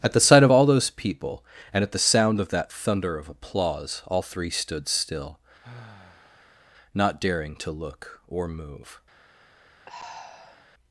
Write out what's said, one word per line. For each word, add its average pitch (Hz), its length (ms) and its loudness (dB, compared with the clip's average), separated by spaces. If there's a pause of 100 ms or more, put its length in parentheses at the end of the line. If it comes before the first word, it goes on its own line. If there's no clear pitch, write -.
At 120 100 -2
the 120 60 4
sight 143 220 10
of 135 100 8
all 131 160 8
those 139 260 2
people, - 540 -6 (280)
and 98 100 2
at 98 80 -2
the 95 80 -6
sound 107 400 4
of 98 100 -4
that - 220 -4
thunder 92 460 -4
of 76 120 -12
applause, 78 760 -6
all 92 160 -2
three 85 280 -8
stood - 360 -6
still, 73 540 -6 (1500)
not 101 280 -2
daring 80 360 -4
to - 140 -10
look - 560 -12
or 87 220 -6
move. 78 520 -14 (1900)